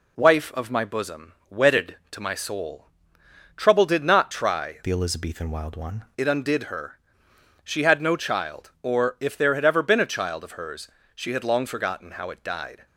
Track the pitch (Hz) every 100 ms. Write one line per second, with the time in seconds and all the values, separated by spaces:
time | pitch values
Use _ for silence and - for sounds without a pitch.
0 | _ - 151 160 - 127 117 123 110 110
1 | 98 78 80 _ _ 101 139 127 90 -
2 | _ - 101 92 - 101 80 71 _ _
3 | _ _ _ - _ - - 208 175 165
4 | 147 196 - - 110 87 76 - 92 90
5 | 90 85 82 - 82 78 78 80 82 107
6 | - - 131 143 131 147 - 85 73 -
7 | _ _ _ _ _ _ - 156 151 151
8 | 160 165 - 104 78 73 - _ 127 123
9 | 123 - 139 - 143 139 147 160 156 226
10 | 185 - 92 82 - - 82 73 - _
11 | _ - 120 127 117 120 127 113 98 92
12 | 85 85 90 82 - 85 69 64 _